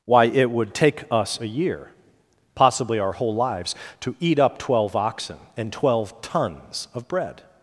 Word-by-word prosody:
Why, 120 -1 +8
it 125 +1 +3
would 115 -3 -2
take 150 -1 +3
us 110 -4 +1
a 115 - -6
year, 155 +12 -3 0.6
possibly 130 -4 +4
our 95 -1 -1
whole 115 -4 -2
lives, 110 -7 -1 0.3
to 125 - -5
eat 165 -3 +2
up 140 - +4
twelve 105 -4 +1
oxen - - -3 0.2
and 110 -2 -6
twelve 115 -7 0
tons - - -4
of 120 0 -10
bread. 185 +1 -4
120 Hz, 165 wpm, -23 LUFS, 110-135 Hz, 0.6 s, Why